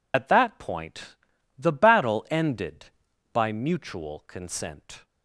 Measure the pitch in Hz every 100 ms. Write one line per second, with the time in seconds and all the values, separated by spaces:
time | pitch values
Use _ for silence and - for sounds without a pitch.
0 | _ 135 - 202 240 _ - 85 80 -
1 | - _ _ _ _ - 160 143 214 226
2 | 127 107 - 160 160 120 82 76 - _
3 | _ _ _ 117 110 107 139 175 - 95
4 | 76 76 - 92 90 - 92 73 - -
5 | _ _